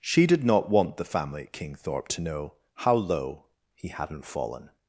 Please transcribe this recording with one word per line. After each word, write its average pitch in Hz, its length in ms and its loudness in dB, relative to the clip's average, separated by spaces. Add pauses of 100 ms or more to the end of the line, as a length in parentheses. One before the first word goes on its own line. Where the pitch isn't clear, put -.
She - 220 6
did 165 180 4
not 110 260 4
want 101 280 4
the 82 80 -4
family 73 380 -4
at - 100 -18
Kingthorpe 71 560 -8
to - 120 -6
know 76 340 -6 (200)
how 123 200 2
low 80 500 -2 (320)
he 87 140 -12
hadn't 73 340 -8
fallen. 64 460 -8 (180)